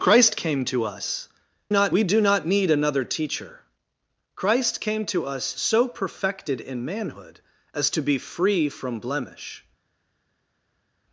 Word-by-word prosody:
Christ 220 +2 +8
came 150 -10 -1
to 125 -2 0
us, 105 -2 -4 0.4
not 200 -2 +3
we 210 +4 +3
do 210 +4 +3
not 200 -4 +3
need 190 0 +2
another 150 -2 +2
teacher. 160 - -4 0.7
Christ 230 +4 +1
came 215 0 -2
to 180 - -1
us 135 -1 -4
so 225 - +2
perfected 190 - -4
in 125 -1 -7
manhood 210 - -7 0.3
as 145 -1 +2
to 160 - 0
be 145 -1 +1
free 175 +4 +1
from 125 -5 -7
blemish. 125 -3 -7
175 Hz, 135 wpm, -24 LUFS, 140-210 Hz, 0.7 s, Christ